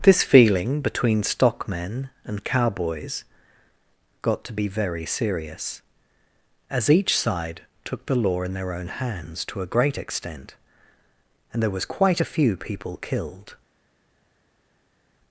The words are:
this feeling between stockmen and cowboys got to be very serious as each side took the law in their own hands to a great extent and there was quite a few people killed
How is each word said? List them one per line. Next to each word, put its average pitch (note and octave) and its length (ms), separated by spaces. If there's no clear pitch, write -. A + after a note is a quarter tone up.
this F#3+ 200
feeling A#2 580
between A#2 400
stockmen A2 880
and G#2 180
cowboys F#2 800
got A2 220
to A2+ 80
be G#2 140
very F#2+ 380
serious D#2+ 800
as C3 180
each F#3 260
side E2+ 460
took - 220
the C#3 80
law F#2+ 260
in F#2 140
their F#2 180
own F2 140
hands F2 580
to - 160
a F2+ 60
great C3 320
extent - 580
and A#2 100
there G2+ 140
was F2+ 80
quite F#3+ 400
a D#3+ 60
few A#2 320
people F#2 400
killed F#2+ 580